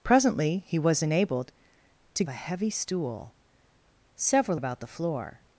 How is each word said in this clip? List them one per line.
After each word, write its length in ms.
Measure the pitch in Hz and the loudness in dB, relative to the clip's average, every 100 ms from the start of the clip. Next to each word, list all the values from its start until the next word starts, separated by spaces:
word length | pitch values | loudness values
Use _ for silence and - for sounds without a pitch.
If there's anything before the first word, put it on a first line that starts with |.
Presently 600 | - 254 247 151 151 180 | 6 6 6 2 0 -2
he 140 | - 165 | -2 2
was 240 | 160 156 | 2 2
enabled 480 | 156 160 202 127 127 _ _ _ _ _ _ | 2 2 2 -2 -4 _ _ _ _ _ _
to 80 | - 170 | -4 -4
a 40 | |
heavy 380 | 117 - 180 214 | -4 -8 -4 -4
stool, 640 | - - 185 135 107 117 _ _ _ _ _ _ _ _ | -4 -4 -4 -4 -6 -12 _ _ _ _ _ _ _ _
several 460 | - - 269 262 | -6 2 2 2
about 260 | 160 127 123 | -2 -2 -6
the 60 | - | -12
floor. 540 | - 170 139 82 - _ | -4 -2 -2 -6 -14 _